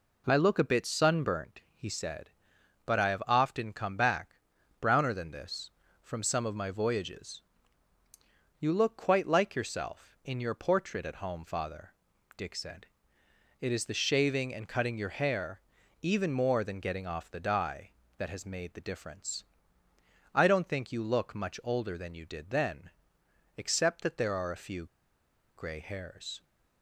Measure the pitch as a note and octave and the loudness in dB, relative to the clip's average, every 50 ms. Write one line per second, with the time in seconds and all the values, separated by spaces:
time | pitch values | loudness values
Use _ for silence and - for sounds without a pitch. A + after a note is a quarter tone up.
0 | _ _ _ _ _ - C3+ C#3+ D#3+ G3 G3+ - D3+ - B2+ A#2+ - - - - | _ _ _ _ _ 4 4 6 6 6 6 4 4 4 4 2 2 0 2 4
1 | D#3 D#3 E3 E3 C#3 A2+ F2+ D#2 C2+ - _ - _ _ _ _ - G#2 - - | 4 6 6 4 2 0 0 -2 -4 -10 _ -20 _ _ _ _ -8 -8 -6 -4
2 | - E2 D2+ - - _ _ _ _ _ _ _ _ _ _ _ _ - A#2 G#2+ | -6 -6 -6 -8 -12 _ _ _ _ _ _ _ _ _ _ _ _ 0 2 4
3 | G2+ G2 G2 F#2+ - - A#2+ B2 C3 - - - A#2 A2 - - A2+ G2 G2 G2 | 4 2 2 0 0 4 4 4 4 4 0 -6 -6 -6 -6 -6 -6 -4 0 2
4 | A#2+ B2 E2+ D#2+ E2 _ _ _ _ _ _ _ _ _ _ _ - A2+ A#2+ C#3+ | 2 2 2 0 -6 _ _ _ _ _ _ _ _ _ _ _ 2 4 4 4
5 | D3+ B2+ G#2+ F#2 E2+ D#2+ D2 C#2+ - - - - - - _ _ _ _ _ _ | 4 2 -2 -2 -6 -8 -10 -12 -10 -10 -12 -12 -12 -14 _ _ _ _ _ _
6 | _ - - A2+ G2+ - - B2 A#2 A2 G#2 G#2 G2 F#2+ F#2+ G#2 G#2 A#2 A#2+ G#2 | _ -8 -8 -4 -2 0 0 0 0 0 -2 -2 -4 -4 -2 0 2 2 2 0
7 | F2+ F2+ - - - - - - _ _ _ _ _ _ _ _ _ _ _ _ | -2 -6 -10 -14 -16 -16 -18 -18 _ _ _ _ _ _ _ _ _ _ _ _
8 | _ _ - _ _ _ _ _ _ _ _ _ D3+ D3+ E3+ G3 A3+ A3 _ - | _ _ -20 _ _ _ _ _ _ _ _ _ 0 0 4 4 2 2 _ -2
9 | - - F#3 G3 E3+ - D#3+ F3 G3+ - - C3+ A#2 - - - C#2 A1+ - - | 4 4 4 4 4 4 4 4 4 2 -2 -4 -4 -4 -4 -4 -4 -4 -6 -12
10 | - - _ _ _ C#3 C3 B2 A#2+ A#2 A2 _ - - F3+ F#3+ - - - G2 | -18 -20 _ _ _ -6 -4 -2 -2 -2 -2 _ 2 4 4 4 2 -2 -6 -4
11 | D#2+ D#2+ - - G2 F#2 F2 E2 D#2+ - - E2 D#2 D#2 D#2 - - - _ _ | -4 -6 -8 -6 -6 -6 -6 -8 -8 -6 -4 -4 -4 -4 -8 -12 -16 -20 _ _
12 | _ _ _ _ _ _ - - G2 F2 - - - E2 - F#2 - _ _ _ | _ _ _ _ _ _ -10 -10 -10 -8 -8 -10 -10 -10 -12 -14 -18 _ _ _
13 | _ _ _ _ _ _ _ _ _ _ _ _ C#3 B2+ A#2+ A2+ - - G#2+ - | _ _ _ _ _ _ _ _ _ _ _ _ -2 -2 0 -2 -2 -2 -2 -2
14 | - - C#3+ C#3 C#3+ C#3 C3 C3+ C3 B2+ - A2 A2 - - B2+ A#2 A#2+ A#2+ G#2+ | 2 2 4 4 4 4 2 0 -2 -4 -6 -10 -10 -4 -2 0 0 0 -2 -2
15 | G#2 F#2+ - - C#3+ C#3+ B2+ G2+ F2+ D#2 - - _ _ _ _ _ _ _ _ | -4 -4 -2 -2 0 0 0 -2 -4 -6 -10 -14 _ _ _ _ _ _ _ _
16 | - E3+ G3+ G#3 F#3+ E3+ C#3 B2+ B2+ C3 B2+ A#2 G#2+ G2+ G2 F#2+ F2 F#2+ F#2 F#2+ | -2 0 0 2 0 0 2 2 2 4 4 2 0 -2 -6 -4 -4 -4 -4 -2
17 | F#2 F2+ E2+ E2 - - - F2 F2 G#2 G#2 G2+ F2 D2+ C#2 C#2+ - - _ _ | -4 -4 -6 -6 -6 -8 -12 -6 -2 0 0 2 0 -2 -6 -10 -16 -20 _ _
18 | _ _ _ _ F#2+ E2+ G2 F#2 - G2 F#2+ F2+ F2+ F2 _ - E2 F#2+ F#2 - | _ _ _ _ -6 -6 -6 -8 -8 -8 -8 -8 -8 -8 _ -10 -8 -8 -8 -8
19 | - D#2+ D2+ - - - - - - _ _ _ _ _ _ _ _ _ _ _ | -10 -14 -14 -10 -10 -8 -8 -8 -12 _ _ _ _ _ _ _ _ _ _ _
20 | _ _ _ _ _ _ - C3+ D#3+ F#3 G3 F#3+ E3+ - D#3 C#3 B2 - B2+ A#2 | _ _ _ _ _ _ 4 6 6 6 6 4 4 0 -4 -4 -4 -4 -4 -4
21 | A2 A2 A#2+ A#2+ G2+ - - G#2+ G2 F2+ - - - A#2+ A#2+ B2 A2+ G2+ F2 E2+ | 0 2 2 2 0 -2 -6 -6 -6 -6 -6 -8 -4 -2 -2 -2 -2 -4 -6 -6
22 | F2 F2 E2+ E2 E2 D#2+ E2+ D#2 D2+ F#2 A#2 D3 D3 G#2 D#2 D2+ F2 F2 _ _ | -8 -10 -10 -12 -12 -10 -10 -12 -8 -2 0 0 0 0 -4 -8 -16 -20 _ _
23 | _ _ _ _ _ _ _ _ _ _ _ - - - - - D#3+ E3+ E3+ - | _ _ _ _ _ _ _ _ _ _ _ -10 -4 -2 0 2 2 2 2 0
24 | - E3 - - A#2+ G#2 G2 F#2 F2+ F2 F2 - - - G2 F2+ E2+ - _ _ | -4 -4 0 0 0 0 2 0 -2 -2 -4 -6 -8 -6 -6 -6 -6 -10 _ _
25 | _ _ _ _ _ _ _ _ _ _ _ - - E2 D#2 D#2 - - G2+ F#2+ | _ _ _ _ _ _ _ _ _ _ _ -10 -8 -8 -8 -8 -8 -8 -8 -8
26 | F2+ E2 - - - - - - _ _ _ _ _ _ _ _ | -8 -12 -14 -14 -12 -12 -12 -12 _ _ _ _ _ _ _ _